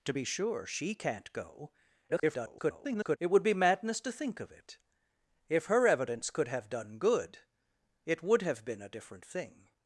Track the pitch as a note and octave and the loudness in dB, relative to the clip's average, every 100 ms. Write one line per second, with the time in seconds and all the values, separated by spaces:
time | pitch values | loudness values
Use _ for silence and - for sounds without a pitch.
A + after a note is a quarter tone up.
0 | - C#3 B2 - G#3 - - - E3 G#3+ | -4 -4 -4 -4 -4 -4 -8 -6 -6 -4
1 | D3+ G#2+ - - E2+ - D3 _ _ _ | -4 -6 -10 -12 -12 -14 -18 _ _ _
2 | _ - D#3 B2+ A2+ - - - C#4+ G#3+ | _ 4 4 4 -8 -2 -4 -2 -4 -2
3 | G#3 D3+ E3+ F#3+ G3 G3 F3+ F#3+ A3+ A3 | 0 0 6 6 6 4 4 4 -2 -6
4 | C4 - D4 - A2 - - - _ _ | -8 -6 -6 -6 -12 -12 -20 -20 _ _
5 | _ _ _ _ _ D#3+ - A3+ A#3+ C#3 | _ _ _ _ _ -2 2 4 6 4
6 | A#2+ A#2 - - C3+ B2+ G#2+ A#2+ G#2 A2 | 0 -4 -4 -2 -2 -2 -6 -10 -8 -2
7 | G3 G#3+ - - _ _ _ _ _ _ | 2 2 -2 -16 _ _ _ _ _ _
8 | - E3 F3 A3+ F3+ A2+ A2 G#2 G2+ A2 | -6 -4 2 2 2 -4 -6 -10 -10 -14
9 | - F#2+ - F#3 C3 - _ _ | -14 -20 -12 -10 -10 -16 _ _